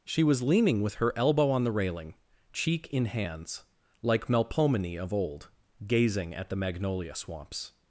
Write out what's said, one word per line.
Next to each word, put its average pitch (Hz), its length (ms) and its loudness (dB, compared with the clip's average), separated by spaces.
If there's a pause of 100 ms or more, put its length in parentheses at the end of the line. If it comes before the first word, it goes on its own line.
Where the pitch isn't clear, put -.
She - 180 0
was 147 180 4
leaning 147 400 4
with 104 140 -2
her 117 220 0
elbow 147 320 4
on 127 140 2
the 120 80 2
railing, 87 440 -2 (380)
cheek 165 380 -2
in 127 140 0
hands, 90 600 -6 (360)
like 113 240 2
Melpomene 113 760 0
of 92 120 -4
old, 80 360 -4 (360)
gazing 101 480 0
at - 160 -8
the - 60 -4
magnolia 95 600 -4
swamps. - 580 -12 (160)